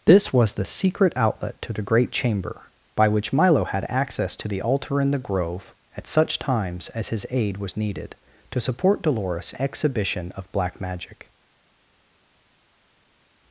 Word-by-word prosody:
This 195 -1 +8
was 120 -5 +4
the 100 - -3
secret 190 - +3
outlet 110 -4 -1
to - - -6
the - - -4
great 115 +4 +2
chamber 105 -7 -2 0.2
by 110 - +5
which 105 +2 0
Milo 160 0 +5
had 95 0 -3
access 130 +1 -1
to - - -6
the 100 -2 -4
altar 135 +4 0
in 140 0 +2
the 140 - 0
grove 90 -6 -4 0.2
at - - -11
such 155 0 +4
times 95 - -2
as 115 -1 -5
his 110 -3 -3
aid 110 -6 -1
was 100 -1 -7
needed 105 -2 -5 0.4
to - - -1
support 130 - +2
Dolores 100 - -1
exhibition 110 - -1
of 95 -1 -12
black 95 -2 -3
magic. 90 -1 -9
110 Hz, 155 wpm, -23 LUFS, 95-135 Hz, 0.4 s, This